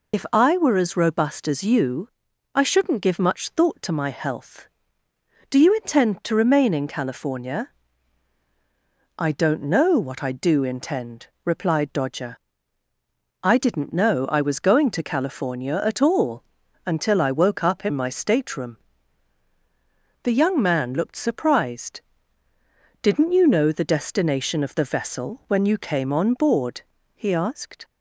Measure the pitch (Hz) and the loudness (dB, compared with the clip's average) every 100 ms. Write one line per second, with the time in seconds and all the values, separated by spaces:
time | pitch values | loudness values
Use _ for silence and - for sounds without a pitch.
0 | _ 196 - 214 262 359 302 196 180 180 | _ -6 0 2 4 4 2 2 0 2
1 | 170 165 147 - - 139 202 247 131 127 | 2 2 -2 -2 -4 -2 2 2 2 -2
2 | 214 _ _ _ _ 277 269 381 381 233 | -8 _ _ _ _ -2 2 0 0 0
3 | 190 180 180 - - - 339 - - 156 | 0 2 0 0 -6 0 0 0 -6 -4
4 | 143 123 143 123 - - - _ _ _ | -4 -6 -6 -6 -12 -20 -20 _ _ _
5 | _ _ _ _ _ 277 330 427 - 302 | _ _ _ _ _ 6 6 4 2 2
6 | 226 196 - 220 233 285 254 151 143 - | 2 0 -2 2 4 4 4 0 -2 -4
7 | 131 127 143 127 123 160 262 _ _ _ | -6 -6 -6 -6 -6 -6 -8 _ _ _
8 | _ _ _ _ _ _ _ _ _ _ | _ _ _ _ _ _ _ _ _ _
9 | _ - 165 147 160 156 143 202 349 302 | _ -4 -4 0 0 0 0 2 4 2
10 | 131 127 135 127 175 147 131 127 - 139 | -2 -6 -6 -2 2 2 0 -4 -6 -8
11 | 120 117 - _ - 165 185 156 147 - | -8 -14 -20 _ -4 -2 0 0 0 -4
12 | 131 - 123 - _ _ _ _ _ _ | -6 -6 -12 -12 _ _ _ _ _ _
13 | _ _ _ _ 185 247 254 - - 170 | _ _ _ _ 2 2 2 -2 -4 0
14 | 220 143 131 151 147 143 185 254 285 - | 0 0 0 0 0 0 2 4 2 -2
15 | - 143 135 - 127 123 131 160 220 - | -6 -4 -4 -6 -6 -6 -4 -2 -2 0
16 | 285 370 131 117 _ _ _ _ - 160 | 2 2 -2 -6 _ _ _ _ -6 -4
17 | - 202 139 135 190 196 170 185 - 139 | 0 2 2 2 2 2 -2 -2 -4 -4
18 | 127 - - 247 - - 123 117 _ _ | -4 -4 -2 -2 -2 -10 -10 -12 _ _
19 | _ _ _ _ _ _ _ _ _ _ | _ _ _ _ _ _ _ _ _ _
20 | _ _ 247 233 330 359 185 170 123 135 | _ _ -2 2 2 2 2 2 0 -4
21 | - - 233 - 311 262 127 120 - - | -4 -4 -6 -2 0 2 0 -8 -12 -14
22 | _ _ _ _ _ _ _ _ _ _ | _ _ _ _ _ _ _ _ _ _
23 | - 277 330 359 339 175 151 160 165 151 | 0 2 2 4 4 4 2 0 0 -2
24 | - - 165 135 - 151 143 - 143 131 | -2 -2 0 0 -2 -4 -2 -2 -2 -4
25 | - - 127 226 _ 196 202 214 - 143 | -6 -8 -8 -10 _ 0 0 -2 -2 -4
26 | 131 147 208 247 302 180 123 - _ _ | -2 0 0 0 2 0 -2 -8 _ _
27 | _ _ 202 175 185 - - - - _ | _ _ -2 -2 -2 -6 -16 -18 -20 _